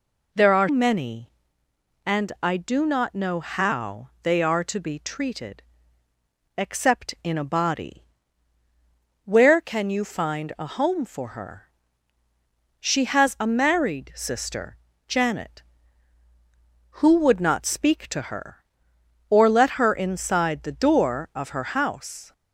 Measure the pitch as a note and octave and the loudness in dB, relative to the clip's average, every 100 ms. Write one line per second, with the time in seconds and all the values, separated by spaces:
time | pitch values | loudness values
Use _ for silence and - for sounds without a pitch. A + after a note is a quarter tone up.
0 | _ _ _ G#3 D4+ D4 D4 C4+ A#3+ G#3 | _ _ _ 2 4 6 4 2 2 0
1 | B2 A2+ A#2 _ _ _ _ _ _ _ | -4 -10 -16 _ _ _ _ _ _ _
2 | - G#3 G3+ - F3 F#3 - C4 D#4 C4+ | -4 -2 -4 -4 -4 -4 -2 -2 0 -2
3 | B3 G3 F#3+ F3 - - G3 C3+ G#2+ G#2 | -2 -4 -4 -4 -6 -2 -2 -2 -6 -10
4 | C3 _ E3+ E3+ D#3+ E3+ E3+ G#3+ E3+ D3+ | -18 _ 0 2 2 0 -2 -8 -8 -10
5 | - - C#4 - G#2 - _ _ _ _ | -12 -6 -8 -6 -12 -14 _ _ _ _
6 | _ _ _ _ _ - G3 - C4+ C4 | _ _ _ _ _ -8 -8 0 2 0
7 | - - E3+ D#3+ C#3+ E3 E3+ D3+ D#2+ - | -4 -10 -6 -4 -2 -2 -2 -4 -10 -16
8 | _ _ _ _ _ _ _ _ _ _ | _ _ _ _ _ _ _ _ _ _
9 | _ _ - G#3+ B3+ E4 - A3+ G3 G3+ | _ _ 2 6 6 6 0 -4 -2 -4
10 | G#3 - D#3+ D3+ D#3 - D#3 - D4+ F#4 | -4 -4 -4 -4 -8 -10 -10 -2 0 0
11 | A#3+ - A#2+ A2 F#2+ G2 _ _ _ _ | -6 -8 -10 -10 -14 -16 _ _ _ _
12 | _ _ _ _ _ _ _ _ - C4+ | _ _ _ _ _ _ _ _ -2 0
13 | B3+ C#4 C4+ - A3 A#3 C#4+ F4 B3+ C#3 | 2 2 2 0 -2 0 2 2 0 -4
14 | - - - A#2+ - A2 E2+ - _ _ | -12 -12 -8 -6 -6 -10 -10 -18 _ _
15 | _ - D3 A2+ - - _ _ _ _ | _ -2 0 -4 -10 -20 _ _ _ _
16 | _ _ _ _ _ _ _ _ _ - | _ _ _ _ _ _ _ _ _ 2
17 | D4+ E4 D4+ F#3+ E3+ C#3 - - D4 D#4 | 6 6 6 4 2 0 -2 0 0 0
18 | - - A#2 G#2 - - _ _ _ _ | -4 -10 -8 -10 -12 -20 _ _ _ _
19 | _ _ _ G#3 A3 A3 C4 - A3+ - | _ _ _ 6 6 6 4 4 0 2
20 | F#3 F#3 - F3+ E3+ D3 D3+ C#3+ C#4 D#4 | -4 -6 -2 0 0 -2 -8 0 2 4
21 | C#3+ B2 D#3+ C3+ C#3 C#3+ B2 - C#4+ C3 | 2 -2 -8 -10 -8 -8 -6 -4 -4 -6
22 | - - - _ _ | -14 -18 -20 _ _